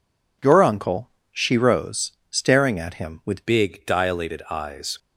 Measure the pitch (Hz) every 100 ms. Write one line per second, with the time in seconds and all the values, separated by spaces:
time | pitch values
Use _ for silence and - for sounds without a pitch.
0 | _ _ _ _ 131 170 165 104 - 95
1 | 123 _ _ - - 117 123 90 92 -
2 | - _ _ - - 131 139 92 82 -
3 | 80 80 - 98 - 113 101 - - 90
4 | 92 87 82 80 - 80 73 71 71 -
5 | _